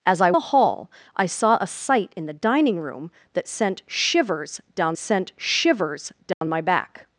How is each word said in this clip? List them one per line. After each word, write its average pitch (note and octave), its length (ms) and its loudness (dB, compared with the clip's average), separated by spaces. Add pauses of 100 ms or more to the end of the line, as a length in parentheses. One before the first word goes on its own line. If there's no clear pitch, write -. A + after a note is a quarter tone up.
As F3+ 160 2
I F3+ 120 6
the D#4+ 180 0
hall A#3 400 2 (260)
I F#3+ 100 0
saw A3 340 2
a F#3+ 80 -4
sight - 480 -2
in D#3+ 100 -8
the D3+ 80 -10
dining A3 460 0
room D3+ 320 -10 (220)
that - 140 -4
sent G3 380 -4
shivers F#3+ 760 -2 (140)
down E3 240 0
sent - 380 -2
shivers F#3+ 760 0 (140)
down D#3+ 240 -4
my D#3+ 120 -2
back. - 460 -2 (120)